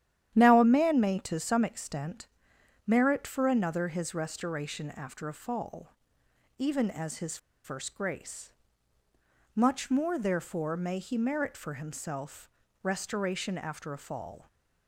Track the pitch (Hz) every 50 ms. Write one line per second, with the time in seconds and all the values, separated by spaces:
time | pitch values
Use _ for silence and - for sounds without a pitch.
0 | _ _ _ _ _ _ _ 220 233 240 240 233 233 233 247 285 330 330 311 262
1 | 214 196 190 180 - - 170 160 - - 233 233 226 - - - - - - 143
2 | 139 165 - - - _ _ _ _ _ _ _ _ _ _ _ _ 208 220 247
3 | 254 277 285 277 - - - 277 262 262 254 233 190 165 156 175 175 175 156 180
4 | 165 - - 165 156 156 - - - 175 165 147 147 143 - - 156 147 - 165
5 | 143 127 - - 160 151 147 - - - 240 226 160 - - 170 170 - _ _
6 | _ _ _ _ _ _ _ _ _ _ _ _ 262 285 285 277 233 190 - 151
7 | 160 156 - - 170 156 - - _ _ _ _ _ - 139 147 - - _ -
8 | 196 185 147 - - - - - - - _ _ _ _ _ _ _ _ _ _
9 | _ _ _ _ _ _ _ _ _ _ _ 220 226 254 247 - - - 254 269
10 | 302 339 359 294 202 196 180 170 - - - 170 156 151 165 175 180 180 185 190
11 | 180 - 247 226 226 254 294 302 294 - - - - 156 147 127 147 156 147 -
12 | - 170 147 135 139 151 - - - _ _ _ _ _ _ _ - 190 190 185
13 | - - - 208 196 185 190 190 - - 185 160 - 156 147 - - 156 143 139
14 | - - 151 120 85 - - - - _ _ _ _ _ _ _ _